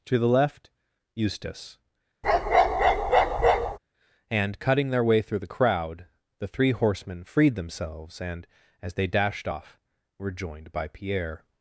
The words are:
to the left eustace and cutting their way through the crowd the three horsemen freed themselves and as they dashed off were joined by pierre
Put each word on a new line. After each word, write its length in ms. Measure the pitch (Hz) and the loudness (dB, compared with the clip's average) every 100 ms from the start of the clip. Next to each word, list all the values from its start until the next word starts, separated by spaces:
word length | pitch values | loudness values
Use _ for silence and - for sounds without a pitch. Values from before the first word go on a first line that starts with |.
to 120 | - 123 | 0 2
the 100 | 117 | 4
left 440 | 127 143 - _ _ _ _ _ | 4 2 -2 _ _ _ _ _
eustace 640 | - 107 - 82 - - - _ _ _ _ - - - - - - - - - 494 - - 480 - - - _ _ _ _ _ | -2 -2 -2 -12 -12 -20 -20 _ _ _ _ 0 0 4 4 4 2 2 2 2 2 2 2 2 2 -2 -10 _ _ _ _ _
and 280 | 110 101 101 | -2 0 -2
cutting 320 | - 135 139 | 0 2 2
their 140 | 127 | 0
way 180 | 117 110 | 4 4
through 180 | - 101 | 2 -6
the 140 | 92 | -6
crowd 520 | - 123 92 82 82 90 _ _ _ | 0 2 2 -4 -10 -18 _ _ _
the 100 | 98 | -10
three 240 | - 131 | 0 0
horsemen 540 | 113 110 98 - 87 87 | 2 0 0 -8 -14 -2
freed 300 | - 151 104 | 2 2 2
themselves 640 | 87 - 82 78 80 - | -8 -8 -10 -10 -16 -10
and 260 | 90 87 85 _ _ _ | -8 -8 -14 _ _ _
as 120 | 90 | -10
they 140 | 92 92 | -4 -2
dashed 420 | 101 101 95 - | 0 -2 -4 -8
off 320 | 76 - _ _ _ _ _ | -8 -12 _ _ _ _ _
were 120 | 98 | -10
joined 400 | 90 90 76 80 | -8 -10 -10 -10
by 140 | 82 78 | -8 -8
pierre 580 | - 98 98 82 80 _ _ | -10 -6 -4 -4 -8 _ _